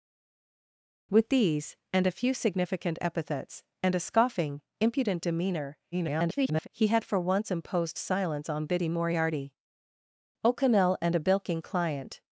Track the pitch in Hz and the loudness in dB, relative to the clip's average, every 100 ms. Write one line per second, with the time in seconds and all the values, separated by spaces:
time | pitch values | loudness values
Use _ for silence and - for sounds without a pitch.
0 | _ _ _ _ _ _ _ _ _ _ | _ _ _ _ _ _ _ _ _ _
1 | _ 208 - 262 190 151 - - _ 185 | _ 2 4 2 2 0 -4 -18 _ 0
2 | 180 - 247 262 - 180 180 185 180 165 | 0 0 -2 0 -2 0 -2 -2 -4 -2
3 | 175 - - 139 - - _ _ 185 180 | -4 -4 -4 -6 -6 -16 _ _ 0 0
4 | - 226 247 - 151 143 _ _ 226 269 | 2 2 2 0 -4 -6 _ _ 0 2
5 | 214 175 175 165 185 175 139 - _ 175 | 0 0 -2 0 0 -2 -6 -10 _ -4
6 | 165 151 170 - 262 156 - - 214 226 | -2 0 0 0 0 0 -4 -2 2 2
7 | - 196 175 190 208 170 - 180 170 - | 0 -2 0 -2 0 -6 -2 -2 -2 -6
8 | - 185 180 147 151 151 151 180 165 170 | -4 -2 -2 -4 -4 -4 -2 0 0 0
9 | 170 165 160 151 139 _ _ _ _ _ | 0 0 0 -2 -8 _ _ _ _ _
10 | _ _ _ _ 233 247 262 214 180 185 | _ _ _ _ 0 2 4 4 4 2
11 | 170 170 156 196 - 165 - 180 170 143 | 0 2 2 0 0 -6 -2 -2 -2 -4
12 | 175 - _ | -8 -16 _